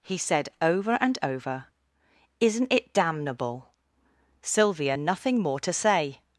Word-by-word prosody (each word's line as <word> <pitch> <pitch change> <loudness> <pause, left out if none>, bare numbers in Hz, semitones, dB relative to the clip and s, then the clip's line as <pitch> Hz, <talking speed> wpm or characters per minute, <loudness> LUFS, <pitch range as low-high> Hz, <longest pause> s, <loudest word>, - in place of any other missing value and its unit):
he 190 - -6
said 155 -4 0
over 195 +9 +2
and 255 0 +1
over. 130 0 -5 0.7
"Isn't 230 +3 +2
it 250 0 +1
damnable!" 135 -9 -2 0.7
Sylvia 165 -11 +2
nothing 190 - 0
more 140 -5 -2
to 180 +5 -3
say. 160 -11 +2
165 Hz, 120 wpm, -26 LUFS, 135-215 Hz, 0.7 s, over